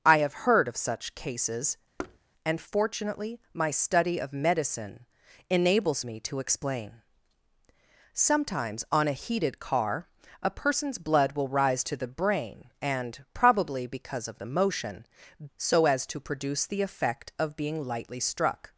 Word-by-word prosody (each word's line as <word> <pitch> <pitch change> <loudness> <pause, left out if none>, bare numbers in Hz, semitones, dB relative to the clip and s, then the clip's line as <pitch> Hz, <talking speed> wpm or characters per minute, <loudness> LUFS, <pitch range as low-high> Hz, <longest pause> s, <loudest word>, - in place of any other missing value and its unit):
I 160 0 +10
have 145 -1 +1
heard 235 - +5
of 120 - -6
such 120 -3 -3
cases, 120 -1 -1 0.7
and 160 +1 0
fortunately 215 +2 -2
my 160 -2 0
study 175 +4 +3
of 140 - -5
medicine 140 - -1 0.4
enables 180 - +3
me 110 -2 -9
to 140 +3 -5
explain. 125 -5 -2 1.1
Sometimes 180 - +2
on 150 -1 +4
a 140 -1 -2
heated 230 -1 -2
car - - -1 0.4
a - - +2
person's 285 -5 0
blood 150 -4 +4
will 140 -1 -2
rise 135 -2 +3
to 150 - -3
the 130 -1 -5
brain 170 -2 -2
and, 130 -1 -3
probably 180 - +4
because 125 -2 -7
of 115 - -11
the - - -9
motion, 170 - -1 0.5
so 165 -1 +4
as 130 -3 +3
to 150 - -7
produce 140 0 -2
the 200 0 -4
effect 190 -11 -3
of 155 -1 -2
being 150 0 -3
lightly 120 0 -6
struck. - - 0
145 Hz, 145 wpm, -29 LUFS, 125-180 Hz, 1.1 s, I